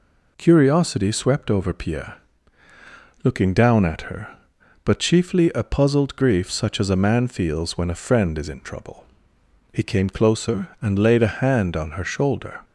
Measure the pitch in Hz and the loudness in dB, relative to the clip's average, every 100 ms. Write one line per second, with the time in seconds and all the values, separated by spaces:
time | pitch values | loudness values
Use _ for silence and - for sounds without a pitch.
0 | _ _ _ - - 165 135 160 170 110 | _ _ _ -2 4 6 6 2 0 -2
1 | 98 110 123 143 - 101 90 85 - 76 | -2 0 0 -2 0 -2 -2 -6 -6 -8
2 | - - _ _ _ _ _ - - - | -10 -18 _ _ _ _ _ -20 -20 -20
3 | _ _ 131 - 95 90 120 113 87 78 | _ _ -4 0 0 4 4 4 2 -2
4 | - 90 104 - _ _ _ _ - 101 | -12 -12 -14 -18 _ _ _ _ -2 -2
5 | - 175 175 180 165 - - - 139 143 | 2 2 2 0 0 0 -4 0 2 2
6 | 139 - 131 90 92 - 107 - 98 92 | -2 0 2 2 -2 -4 -4 -2 0 2
7 | 101 120 120 - 85 76 82 - 87 85 | 2 2 -2 -2 -4 -2 -4 -4 -6 -6
8 | - 123 92 78 73 69 - - - - | 0 0 2 -4 -8 -12 -12 -14 -14 -20
9 | _ _ _ _ _ _ _ - - 95 | _ _ _ _ _ _ _ -8 -2 0
10 | 95 - 110 110 - 101 95 - 107 98 | 0 2 2 2 -2 -6 -6 -8 -2 2
11 | 110 117 113 - 131 131 92 80 78 78 | 4 4 2 0 0 0 0 -4 -8 -8
12 | - - 143 120 135 - _ | -8 -4 -2 -2 -8 -16 _